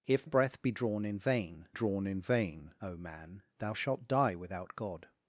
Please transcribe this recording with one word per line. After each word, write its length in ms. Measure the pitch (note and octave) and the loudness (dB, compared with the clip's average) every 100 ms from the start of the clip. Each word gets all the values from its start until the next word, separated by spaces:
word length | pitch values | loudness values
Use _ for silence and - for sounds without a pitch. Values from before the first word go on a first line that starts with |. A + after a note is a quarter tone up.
If 200 | - C3 | 4 2
breath 400 | - C3 C3 - | 4 4 4 2
be 80 | B2+ | -2
drawn 340 | A2 A#2+ G#2 | 2 0 0
in 140 | G#2 G2+ | -2 0
vain 500 | C3 B2 E2+ E2 E2 | 2 2 0 -10 -14
drawn 360 | - A2+ G2 G2 | -2 0 2 0
in 140 | G2 | -2
vain, 540 | F#2 B2 G2 D#2 D2+ _ | 2 2 2 -4 -14 _
O 160 | G2 E2+ | -8 -6
man, 460 | E2+ D#2 D#2+ G2 _ _ | -8 -10 -12 -16 _ _
thou 160 | G#2+ | -4
shalt 340 | G#2 - C3 A#2+ | -2 -2 -2 2
die 260 | C3+ B2+ | 4 4
without 420 | F2 F2 F2+ F#2 - | 2 -6 -6 -8 -6
God. 340 | G#2+ E2+ - _ | -6 -6 -12 _